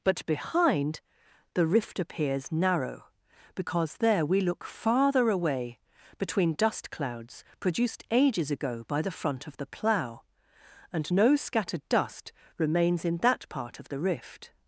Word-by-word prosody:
But 190 -1 +1
behind, 155 - +1 0.5
the 170 -2 +3
rift 210 +4 +1
appears 140 -5 -2
narrow 170 -3 0 0.5
because 170 -3 -2
there 220 -8 +3
we 190 +6 +3
look 175 -2 -1
farther 255 +1 +3
away 135 - -1 0.4
between 170 -3 +1
dust 220 +6 0
clouds 120 -4 -7 0.2
produced 225 +6 -1
ages 235 - +3
ago 130 -5 -3
by 145 +1 0
the 195 - -3
front 145 -3 -4
of 150 - -12
the 140 - -7
plough, 160 - -1 0.7
and 160 0 -3
no 210 +10 +6
scattered 215 - -2
dust - - 0 0.3
remains 170 +2 +2
in 170 0 +1
that 245 +8 +2
part 120 -4 -8
of - - -16
the 140 - -5
rift. 165 -6 -4
170 Hz, 145 wpm, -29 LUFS, 145-210 Hz, 0.7 s, no